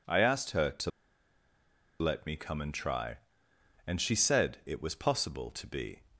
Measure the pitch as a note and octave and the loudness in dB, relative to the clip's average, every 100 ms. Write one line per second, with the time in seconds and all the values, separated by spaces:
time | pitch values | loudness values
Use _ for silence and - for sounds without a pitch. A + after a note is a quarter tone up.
0 | - F2+ A#2 C3+ - F#2 D2 - - _ | 2 4 6 4 0 2 2 0 -6 _
1 | _ _ _ _ _ _ _ _ _ _ | _ _ _ _ _ _ _ _ _ _
2 | D#2+ - D2+ D#2 - D2+ D2 C#2+ D2 B1 | 0 0 -4 -8 -4 -4 -4 -4 -4 -2
3 | A#1 A#1 _ _ _ _ _ _ - F2+ | -4 -10 _ _ _ _ _ _ -4 -2
4 | - A2+ - C#3 D2 - - D2+ D#2 - | 0 2 4 4 2 -2 -8 -6 -4 0
5 | - C#3 F2+ C2 A#1+ - - C#2 A1 G1+ | 0 0 -4 -6 -8 -10 -8 -6 -6 -10
6 | _ | _